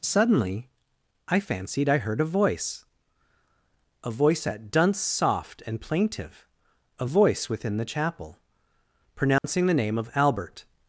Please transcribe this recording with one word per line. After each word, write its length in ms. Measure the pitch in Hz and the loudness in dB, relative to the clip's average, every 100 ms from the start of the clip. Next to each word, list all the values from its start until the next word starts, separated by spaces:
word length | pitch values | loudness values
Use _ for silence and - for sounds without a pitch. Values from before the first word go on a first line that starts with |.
Suddenly 680 | - 196 233 180 92 98 123 _ _ _ _ _ - | 0 2 4 4 2 -4 -10 _ _ _ _ _ -2
I 120 | 190 | -2
fancied 480 | 196 95 95 - 143 | 0 -8 -4 -2 2
I 120 | 143 | 2
heard 200 | 101 110 | 0 -2
a 60 | |
voice! 600 | 156 190 196 85 - - _ _ _ _ _ _ _ _ _ _ _ _ | 0 2 2 0 -8 -10 _ _ _ _ _ _ _ _ _ _ _ _
A 80 | 120 | -10
voice 360 | 113 147 165 - | 2 2 2 -4
at 240 | 90 107 | -8 -2
dunce 280 | 160 180 196 | 2 2 0
soft 640 | - - 151 98 - - - | -4 0 0 0 -6 -14 -8
and 120 | 110 | -8
plaintive; 680 | - 160 214 - 160 - _ _ _ _ _ - | -4 -2 -2 -4 -10 -16 _ _ _ _ _ -8
a 60 | |
voice 460 | 127 170 196 98 - | 0 4 4 2 -4
within 280 | 110 117 107 | -6 -4 -4
the 80 | 117 | -4
chapel, 540 | 151 160 - 80 - _ _ _ _ _ _ _ - | -4 -4 -6 -16 -16 _ _ _ _ _ _ _ -2
pronouncing 500 | 135 139 - 180 180 | 2 2 0 0 2
the 80 | |
name 240 | 160 107 110 | 2 2 -2
of 120 | 113 139 | -2 2
"Albert!" 500 | 143 107 87 - - _ | 2 2 -8 -14 -20 _